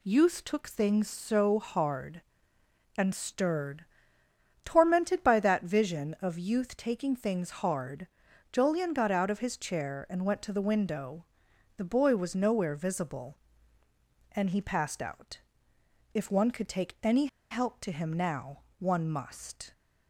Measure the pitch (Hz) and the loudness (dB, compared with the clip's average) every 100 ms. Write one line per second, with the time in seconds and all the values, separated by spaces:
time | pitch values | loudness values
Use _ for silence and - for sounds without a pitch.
0 | 190 233 339 - - 302 - - 208 208 | 2 6 6 4 -8 -8 -8 -2 2 2
1 | 208 - - 214 208 214 - 185 151 135 | 0 -6 0 2 4 2 0 0 0 -2
2 | 139 165 _ _ _ _ _ _ _ - | -10 -16 _ _ _ _ _ _ _ -2
3 | 190 185 - - 180 156 139 151 - _ | -2 -2 -10 -2 -2 0 -6 -12 -18 _
4 | _ _ _ _ _ _ - 330 330 339 | _ _ _ _ _ _ 4 6 8 6
5 | 339 359 - 226 196 185 175 208 208 160 | 2 2 4 6 4 2 2 2 2 -2
6 | 147 160 190 170 180 240 247 - 233 240 | -6 -4 -4 -4 -2 -2 -2 -8 -6 -4
7 | 277 254 208 180 175 - 185 143 127 147 | -2 -2 -2 -2 -4 -4 -2 -2 -6 -12
8 | 180 _ _ - _ - 269 320 359 277 | -16 _ _ -20 _ 2 2 2 -2 0
9 | 214 180 196 208 247 - - 170 139 139 | 2 2 0 -2 -4 -6 -6 -4 -4 -8
10 | - 180 190 202 - 202 196 214 190 151 | -8 -4 -2 -2 -2 -2 0 0 0 -4
11 | 131 160 - _ _ _ _ - 180 240 | -8 -14 -18 _ _ _ _ -12 -2 2
12 | 285 220 175 185 208 233 165 147 185 185 | 4 4 0 0 2 2 0 -2 -4 -4
13 | 160 131 123 - _ _ _ _ _ _ | -8 -8 -12 -18 _ _ _ _ _ _
14 | _ _ _ - 196 196 - 190 151 - | _ _ _ -2 0 -2 -2 -2 -2 -6
15 | 92 - - - _ _ _ _ _ _ | -10 -10 -18 -20 _ _ _ _ _ _
16 | _ 214 - 196 226 - 202 - - - | _ -4 0 2 2 0 -6 -4 -6 -2
17 | 220 247 285 _ _ 220 247 _ - 151 | 2 2 2 _ _ -4 -4 _ -8 -4
18 | 165 165 180 143 135 139 _ _ 185 175 | -4 -2 -2 -4 -8 -18 _ _ 0 0
19 | 160 147 120 - - - - _ _ _ | 0 -4 -6 -16 -16 -16 -18 _ _ _